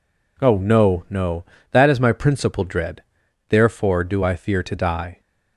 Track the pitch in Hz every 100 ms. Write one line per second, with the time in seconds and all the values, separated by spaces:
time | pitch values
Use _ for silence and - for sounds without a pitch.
0 | _ _ _ _ 135 101 98 113 104 90
1 | - 98 90 85 - _ _ 123 147 123
2 | 123 110 147 139 110 - 87 90 82 82
3 | _ _ _ _ _ 107 117 - 101 87
4 | 87 101 90 90 - 95 - 92 90 85
5 | 87 90 _ _ _